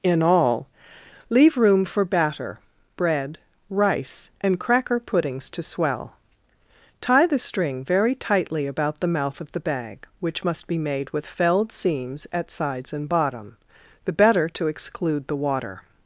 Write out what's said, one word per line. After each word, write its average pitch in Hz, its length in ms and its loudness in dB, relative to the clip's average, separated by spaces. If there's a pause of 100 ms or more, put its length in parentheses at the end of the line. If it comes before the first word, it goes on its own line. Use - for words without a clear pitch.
In 170 200 2
all, 139 440 4 (600)
leave 285 280 6
room 202 280 4
for 202 200 -2
batter, 151 540 -2 (380)
bread, 156 400 -2 (320)
rice, 196 600 -2 (120)
and 185 180 0
cracker 240 400 0
puddings 147 520 -2
to 170 120 -6
swell. 135 540 -4 (840)
Tie 269 240 6
the 320 140 0
string 139 440 -2
very 196 300 2
tightly 170 540 0
about 147 320 -2
the 175 80 0
mouth 143 340 -2
of 147 100 -10
the 170 80 -6
bag, 123 480 -6 (120)
which 165 240 -4
must 170 240 -4
be 165 100 -2
made 143 340 -2
with 147 140 -4
felled 180 460 0
seams 139 600 -4
at 175 200 -4
sides 135 420 -6
and 147 160 -6
bottom, 131 460 -2 (500)
the 190 60 -2
better 196 380 4
to 165 180 -4
exclude 156 600 -4
the 151 80 -2
water. 131 480 -2 (220)